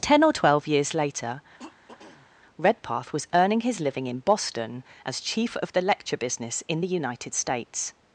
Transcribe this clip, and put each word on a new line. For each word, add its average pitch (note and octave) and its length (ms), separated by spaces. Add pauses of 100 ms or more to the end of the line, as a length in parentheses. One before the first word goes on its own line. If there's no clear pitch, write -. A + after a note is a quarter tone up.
Ten D4 220
or D#4 100
twelve D3 340
years C#3+ 280
later, C#3+ 480 (1160)
Redpath D#3 520
was D3 220
earning G3 280
his A3+ 200
living C3+ 240
in B2 140
Boston B2 640 (220)
as - 160
chief - 360
of - 140
the F3+ 100
lecture F#3 360
business A#2 500
in D#3+ 140
the F3+ 80
United C#3 480
States. - 580 (220)